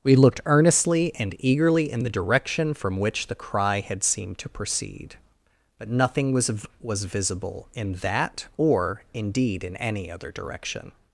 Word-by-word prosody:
We 135 0 +8
looked 130 -2 +7
earnestly 165 +2 +5
and 100 -6 -3
eagerly 155 +3 +3
in 120 0 -3
the 125 - -2
direction 135 - +1
from 100 -9 -4
which 105 +3 -1
the - - -6
cry 100 0 -1
had 95 0 -8
seemed - - +1
to - - -9
proceed, - - -5 0.6
but 110 0 -13
nothing 130 +3 +1
was 125 -1 +2 0.3
was 105 -4 -4
visible 95 -1 -4
in 100 -5 -5
that 90 - -2
or, - - +1
indeed, 105 -1 -2
in 90 +1 -9
any 105 -6 -5
other 85 - -12
direction. - - -9
115 Hz, 155 wpm, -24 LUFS, 100-135 Hz, 0.6 s, We